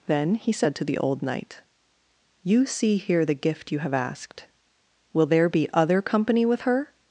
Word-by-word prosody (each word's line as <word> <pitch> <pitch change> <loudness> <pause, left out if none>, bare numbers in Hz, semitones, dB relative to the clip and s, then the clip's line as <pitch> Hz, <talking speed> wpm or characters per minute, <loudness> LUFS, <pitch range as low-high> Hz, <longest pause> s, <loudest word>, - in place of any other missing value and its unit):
Then 155 +5 +1
he 230 0 -2
said 155 -9 0
to - - -4
the 145 - -3
old 135 0 -2
knight, - - -7 0.8
you 225 +8 +4
see 225 -6 0
here 180 -4 +1
the 155 - +1
gift 155 +2 -4
you 150 - -2
have 150 -3 -5
asked! 130 -2 -5 0.7
will 160 0 +4
there 165 +2 +4
be 165 -4 0
other 170 +3 +3
company 225 +3 +1
with 240 +1 +1
her? 270 +3 -1
170 Hz, 185 wpm, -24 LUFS, 155-225 Hz, 0.8 s, you